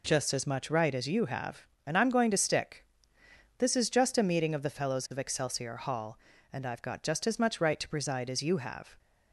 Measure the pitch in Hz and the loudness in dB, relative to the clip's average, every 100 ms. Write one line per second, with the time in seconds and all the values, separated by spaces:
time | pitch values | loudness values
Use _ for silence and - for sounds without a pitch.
0 | - 156 - 135 143 131 - 156 160 131 | 2 2 2 -2 -2 -4 0 2 2 0
1 | 123 214 156 - - - - _ - 175 | -2 0 0 -2 -6 -10 -20 _ -2 2
2 | 254 247 135 190 - 156 - - _ _ | 4 4 4 2 4 2 0 -14 _ _
3 | _ _ - - _ _ 254 254 220 240 | _ _ -20 -20 _ _ 0 2 2 4
4 | 254 - 196 170 160 151 143 - 139 131 | 4 2 2 2 2 0 -4 -2 -2 -2
5 | - 143 131 - 127 - 120 120 - 120 | -4 -6 -4 -4 -4 -4 -6 -6 -6 -4
6 | 107 - - - _ 135 131 117 131 107 | -6 -14 -20 -20 _ -8 -6 -6 -8 -4
7 | - 160 226 220 226 - 160 151 - 156 | -2 0 0 2 0 2 0 0 -4 -4
8 | 139 131 123 127 143 180 123 - - - | -2 -4 -4 -2 0 0 -2 -10 -16 -20
9 | _ _ _ | _ _ _